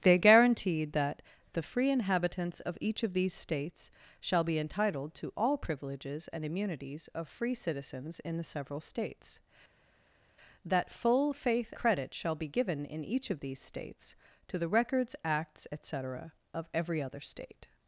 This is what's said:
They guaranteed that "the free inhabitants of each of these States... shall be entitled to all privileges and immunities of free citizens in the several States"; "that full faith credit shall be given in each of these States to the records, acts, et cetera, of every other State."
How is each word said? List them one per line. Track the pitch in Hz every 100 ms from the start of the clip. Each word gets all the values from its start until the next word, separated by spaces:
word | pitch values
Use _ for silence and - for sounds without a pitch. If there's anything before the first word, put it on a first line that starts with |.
They | 185 180
guaranteed | 208 226 240 233 190 156 151
that | 151 143 - - - _
"the | -
free | - 247 269
inhabitants | 269 196 185 175 - 175 -
of | - 165
each | 214 -
of | 208
these | 185 185
States... | - - 147 151 - - - - -
shall | - 175
be | 165 156
entitled | 151 196 208 151 151
to | - 151 -
all | 240 285
privileges | - 143 139 139 139 147 -
and | 160
immunities | 151 175 208 151 135 147 -
of | 160 160
free | - 240
citizens | 247 - 139 139 127 147 170
in | - 165
the |
several | 165 151 139 143
States"; | - - 185 - - - _ - - _ _ _ _ _ _ _ - - 170
"that | 180 -
full | - 233 254 294
faith | 277 247 233 233
credit | - 233 165 127
shall | - 170 156
be | 156
given | 233 220 143
in | 147 160
each | 151 254 -
of | 156
these | 139 135
States | - - - - - - - _ -
to | 175
the | 165
records, | 214 240 262 247 -
acts, | 160 151 170 - -
et | 147
cetera, | - 143 131 131 160 _ _
of | 160 160
every | 160 170 160
other | 135 147
State." | - - - - - _